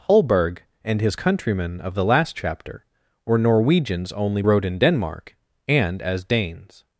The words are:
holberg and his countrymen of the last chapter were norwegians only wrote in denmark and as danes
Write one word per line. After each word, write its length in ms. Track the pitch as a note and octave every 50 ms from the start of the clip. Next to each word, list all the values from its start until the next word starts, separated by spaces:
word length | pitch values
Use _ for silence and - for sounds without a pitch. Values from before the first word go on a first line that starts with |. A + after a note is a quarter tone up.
| _
holberg 520 | - G3 A3 F3+ A#2 - F#2 E2+ E2+ F2+ - _ _ _ _ _
and 160 | G#2+ A2 G#2+
his 160 | G#2+ G#2+ -
countrymen 680 | - - F#3 G3 F#3 - A#2+ G#2 F#2 F2 E2+ F2 F2
of 120 | D#2+ F#2 F#2
the 120 | G2 F#2
last 300 | G2+ A#2+ D3 E3 - -
chapter 500 | - - E2+ D#2 - - - - - _ _ _ _ _ _ _ _ _
were 120 | - A#2
norwegians 720 | A2+ A2+ A#2 A2+ A2 A2+ C3+ F3 F3+ C#3+ - F#2 E2+ F#2 F2+
only 300 | - G2+ G#2 G#2 G2+ G2+
wrote 240 | G2 G#2 G#2 G2+ G2
in 140 | F#2 F2+ F#2
denmark 560 | A#2 D#3 F3+ B2+ F#2+ D#2 D#2+ D#2 _ - _ _ _ _ _ _ _
and 340 | - C#3+ D3 G#2 E2+ F2+ F#2+
as 220 | - F#2 F#2 F#2
danes 640 | F#2 _ A#2+ A2+ G2+ E2 E2+ F2+ G2 _ _ - _ _ _